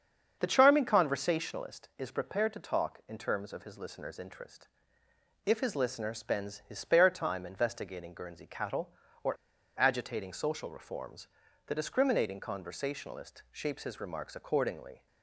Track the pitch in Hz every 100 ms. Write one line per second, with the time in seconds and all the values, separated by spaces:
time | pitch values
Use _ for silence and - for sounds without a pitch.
0 | _ _ _ _ 151 - 269 294 254 208
1 | 151 135 - 160 - 90 - - - -
2 | 131 - 135 196 220 208 - 110 80 -
3 | - 110 - 104 101 90 107 98 92 -
4 | 76 82 92 - - - - _ _ _
5 | _ _ _ _ - 226 247 147 123 -
6 | 107 113 - 104 101 - - 131 - 170
7 | 180 185 160 92 90 98 117 - 95 92
8 | 85 87 90 87 85 - 104 139 180 _
9 | _ - 131 - _ _ _ - 131 123
10 | - 117 95 90 151 151 87 71 - 82
11 | 62 - - _ _ _ - 151 151 -
12 | 277 185 104 98 - 98 92 - 139 143
13 | - 65 71 - - - 147 139 127 -
14 | 95 80 - - - 147 120 85 64 65
15 | _ _